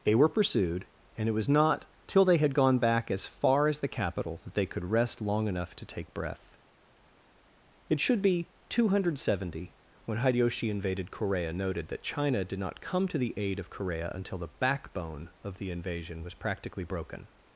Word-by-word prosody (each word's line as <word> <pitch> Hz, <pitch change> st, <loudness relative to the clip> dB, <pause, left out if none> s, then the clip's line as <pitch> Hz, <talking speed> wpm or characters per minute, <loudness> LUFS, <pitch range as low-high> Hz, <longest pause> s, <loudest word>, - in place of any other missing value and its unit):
They 105 Hz, -, +5 dB
were 145 Hz, +7 st, +8 dB
pursued, 95 Hz, -, +2 dB, 0.3 s
and 110 Hz, 0 st, -1 dB
it -, -, +2 dB
was 110 Hz, +4 st, 0 dB
not 150 Hz, +2 st, +5 dB, 0.2 s
till 195 Hz, 0 st, +6 dB
they 180 Hz, -2 st, +7 dB
had 150 Hz, -3 st, +2 dB
gone 130 Hz, -2 st, +6 dB
back 115 Hz, -1 st, +2 dB
as 95 Hz, -, 0 dB
far 145 Hz, +3 st, +3 dB
as 150 Hz, -1 st, +1 dB
the 140 Hz, -, -1 dB
capital -, -, -4 dB
that -, -, -14 dB
they -, -, +2 dB
could 90 Hz, -, -6 dB
rest 115 Hz, +4 st, +1 dB
long 105 Hz, +1 st, 0 dB
enough 90 Hz, -3 st, -4 dB
to -, -, -9 dB
take -, -, -9 dB
breath. -, -, -8 dB, 1.3 s
It 155 Hz, -, +2 dB
should 235 Hz, -, +3 dB
be 180 Hz, -4 st, +2 dB, 0.2 s
two 230 Hz, -2 st, +4 dB
hundred 185 Hz, -7 st, +2 dB
seventy 90 Hz, -5 st, -2 dB, 0.3 s
WHEN 110 Hz, -1 st, -3 dB
HIDEYOSHI 120 Hz, -2 st, +2 dB
INVADED 95 Hz, -2 st, -3 dB
KOREA 90 Hz, -6 st, -1 dB
noted 95 Hz, -3 st, -3 dB
that -, -, -6 dB
China 140 Hz, -8 st, 0 dB
did 95 Hz, +1 st, -6 dB
not 95 Hz, -1 st, -6 dB
come 185 Hz, +1 st, 0 dB
to 160 Hz, -5 st, -2 dB
the 120 Hz, -3 st, -1 dB
aid 100 Hz, -1 st, -2 dB
of 90 Hz, -, -8 dB
Korea 85 Hz, -3 st, -4 dB
until 95 Hz, 0 st, -7 dB
the 85 Hz, -, -6 dB
backbone 85 Hz, -, -3 dB
of 100 Hz, -2 st, -8 dB
the 95 Hz, -, -5 dB
invasion 85 Hz, -2 st, -6 dB
was 90 Hz, 0 st, -10 dB
practically -, -, -5 dB
broken. -, -, -8 dB
110 Hz, 190 wpm, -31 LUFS, 90-140 Hz, 1.3 s, were